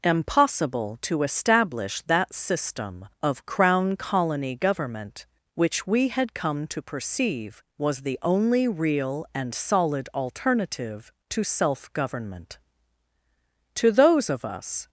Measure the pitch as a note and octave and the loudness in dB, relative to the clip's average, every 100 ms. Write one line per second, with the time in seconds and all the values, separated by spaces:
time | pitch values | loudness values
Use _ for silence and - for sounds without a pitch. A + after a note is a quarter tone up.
0 | F3 E3 - - C#4+ - C#3+ B2 G#2 A2 | 4 2 2 2 2 2 -2 -2 -4 -6
1 | - D#3+ C#3+ - - A3+ G#3 A#2+ G2+ - | -4 -2 0 0 4 4 4 -2 -6 -6
2 | - F3 - - - F3 - - G#2 F2+ | 0 2 2 -6 -2 -2 -2 -6 -8 -10
3 | F#2+ _ D3+ C3 - - F#3 F#3 F#3+ F#3+ | -16 _ -2 -2 -6 2 4 4 2 -2
4 | - F#3+ E3+ D3 C3+ B2 F#3 G3 B2+ A2 | 0 0 0 -2 -4 -2 0 0 -4 -6
5 | G#2 - - _ _ - E3+ - - A3+ | -10 -14 -20 _ _ 0 0 0 0 0
6 | C4 C4 B3+ - D#3+ D3 D3+ - - C#3 | 2 0 -4 -2 -4 -2 -4 -8 -8 -8
7 | - - B3 C3 G#2+ - _ - D3 C3+ | -6 -2 -2 -2 -8 -14 _ -4 -2 -2
8 | C#3 B2+ E3+ F#3+ A3+ B3 B3+ E3 D#3+ D3 | -4 -2 0 2 4 2 2 0 0 0
9 | C3 C#3+ - C#3 B2+ - - G3 E3+ C#3+ | -2 -6 -6 -6 -6 -6 0 2 2 0
10 | B2+ C#3 B2+ - C4 B3 F#3+ - A#2 G#2+ | -4 -6 -6 -2 0 0 0 -6 -8 -8
11 | - _ _ - G#3 - D#3+ C3+ - - | -14 _ _ -4 -2 0 0 0 -6 -4
12 | C3+ B2 G#2+ F2+ E2 - _ _ _ _ | -2 -4 -8 -10 -14 -20 _ _ _ _
13 | _ _ _ _ _ _ _ - A3+ G#3 | _ _ _ _ _ _ _ 2 4 8
14 | D4+ D#4+ - C3+ A2+ G2 - - - | 8 6 2 -2 -4 -8 -8 -10 -8